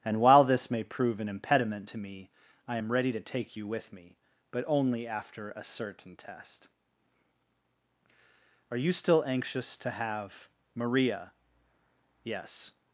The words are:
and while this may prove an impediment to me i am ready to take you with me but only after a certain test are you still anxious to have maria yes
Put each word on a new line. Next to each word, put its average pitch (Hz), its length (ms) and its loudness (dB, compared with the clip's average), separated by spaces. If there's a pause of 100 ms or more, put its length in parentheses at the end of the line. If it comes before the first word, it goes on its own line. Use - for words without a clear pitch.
and 110 160 0
while 131 240 10
this 127 280 2
may 113 120 -2
prove 117 360 -2
an 107 100 -4
impediment 104 580 0
to - 100 -12
me 98 320 -12 (380)
i 120 100 -4
am 110 160 -4
ready 127 220 2
to 110 80 -4
take - 360 -6
you 107 120 -8
with 110 260 -8
me 87 240 -20 (340)
but 123 160 -4
only 131 400 2
after 107 440 -8
a 107 120 -12
certain 95 520 -10
test - 540 -18 (2000)
are 120 60 -4
you 147 160 2
still 165 320 4
anxious 131 540 -4
to - 120 -4
have 107 580 -8 (260)
maria 120 560 0 (960)
yes - 460 -8 (240)